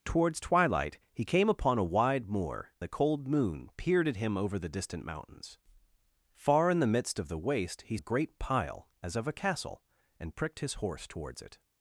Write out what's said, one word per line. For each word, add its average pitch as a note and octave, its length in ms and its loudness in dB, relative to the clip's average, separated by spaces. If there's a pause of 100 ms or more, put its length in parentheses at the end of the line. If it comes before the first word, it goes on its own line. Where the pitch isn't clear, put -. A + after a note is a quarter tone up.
Towards E3 360 2
twilight G#2+ 600 2 (140)
he A#2+ 100 -4
came F#3+ 260 4
upon B2+ 280 2
a G#2 60 4
wide A#2 420 2
moor, F#2 560 -4
the F2 60 -6
cold D3 400 0
moon A2+ 480 0
peered E3+ 320 2
at C3 80 -2
him G#2+ 200 0
over G2 220 0
the E2+ 100 -4
distant F2+ 360 -6
mountains. - 540 -12 (760)
Far D#3 380 4
in F3 100 4
the C#3 60 6
midst A2+ 340 2
of D#2+ 80 -6
the D#2+ 100 -4
waste G2 440 -2
he A2+ 160 -6
a G2+ 40 -4
great - 400 -2
pile, G2+ 500 -2 (140)
as F2 120 -6
of A#2 120 -2
a D3+ 60 -4
castle, - 500 -4 (360)
and E2 160 -10
pricked - 240 -6
his - 160 -6
horse - 320 -6
towards C#2 340 -10
it. - 180 -18 (220)